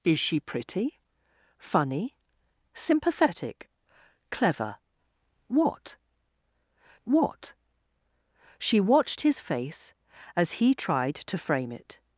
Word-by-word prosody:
Is 160 -3 +4
she 155 - +2
pretty? 190 - -5 0.6
Funny? 150 - -1 0.6
Sympathetic? 320 0 0 0.6
Clever? - - 0 0.7
What 310 +5 0 1.1
what?" 290 +8 +1 1.0
She 225 - +4
watched 260 +9 +4
his 300 -2 +3
face 130 +6 -6 0.4
as 175 -2 +2
he 250 +4 +4
tried 135 - 0
to 190 - -5
frame 135 -7 -2
it. 120 - -14
195 Hz, 90 wpm, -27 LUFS, -, 1.1 s, Is